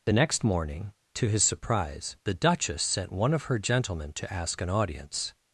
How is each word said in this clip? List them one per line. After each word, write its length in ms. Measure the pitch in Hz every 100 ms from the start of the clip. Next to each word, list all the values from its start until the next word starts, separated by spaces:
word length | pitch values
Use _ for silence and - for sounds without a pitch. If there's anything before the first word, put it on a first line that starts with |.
| -
The 60 |
next 340 | 107 160 - 113
morning, 480 | 87 78 73 101 - _ -
to 120 | 113
his 160 | 107
surprise, 720 | - - - 110 78 69 - -
the 100 | -
Duchess 480 | 92 160 175 - 76
sent 300 | - - 87
one 220 | 92 123
of 100 | 156
her 140 | - 120
gentlemen 560 | 95 123 - 82 76
to 180 | - -
ask 300 | 95 87 -
an 80 | 87
audience. 640 | 101 98 76 73 - - _ _